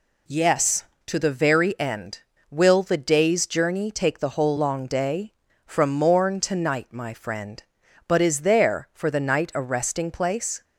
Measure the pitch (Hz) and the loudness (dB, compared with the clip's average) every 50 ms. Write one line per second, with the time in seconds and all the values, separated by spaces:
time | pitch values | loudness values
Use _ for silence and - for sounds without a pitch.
0 | _ _ _ _ _ _ 139 156 165 170 156 165 - - - - - _ _ _ | _ _ _ _ _ _ -4 0 2 2 2 2 0 -2 -2 -4 -6 _ _ _
1 | _ - - 160 160 151 135 123 156 147 156 160 170 196 - - 147 135 113 104 | _ -6 -4 -2 -2 -2 0 2 2 4 4 4 2 0 -2 -4 -4 -4 -4 -6
2 | 90 95 - - _ _ _ _ _ _ 143 151 180 185 185 190 185 - 190 151 | -8 -14 -18 -20 _ _ _ _ _ _ 0 4 6 6 6 6 4 0 -2 -2
3 | 127 - 156 151 160 160 175 175 - _ - 165 165 175 180 190 208 214 208 - | 2 2 4 4 4 2 2 -2 -4 _ 0 0 0 0 0 -4 -6 -6 -6 -2
4 | 190 160 - - - 135 - - 151 151 147 143 151 143 135 135 131 127 135 131 | -2 -2 -2 -2 -6 -6 -2 0 0 0 0 0 0 -2 -2 -4 -6 -4 -2 -2
5 | 135 139 147 180 208 220 _ _ _ _ _ _ _ _ - - 151 139 139 143 | -2 -2 -4 -6 -8 -10 _ _ _ _ _ _ _ _ 0 0 0 2 2 2
6 | 151 165 175 180 185 190 196 190 - - 196 180 170 156 139 127 - _ - 120 | 4 4 4 4 2 0 -2 -4 -4 -4 -4 -2 -2 -2 -2 -4 -8 _ -12 -10
7 | 120 113 110 - - 120 110 107 101 101 107 - _ _ _ _ _ _ _ _ | -10 -10 -12 -10 -8 -8 -8 -8 -8 -12 -14 -18 _ _ _ _ _ _ _ _
8 | _ - 175 165 170 170 151 139 147 190 220 233 185 110 101 82 - _ _ _ | _ 0 2 2 2 2 0 0 0 2 4 4 4 2 0 -4 -10 _ _ _
9 | - 156 139 143 139 135 131 147 170 - - 147 131 123 131 123 123 - - - | -6 -4 -2 -2 -2 0 0 -2 -2 -4 -6 -8 -6 -4 -4 -4 -4 -4 -4 -4
10 | 165 170 - - 180 175 196 233 - - - - _ _ _ | -6 -6 -6 -4 -4 -4 -4 -6 -6 -8 -10 -10 _ _ _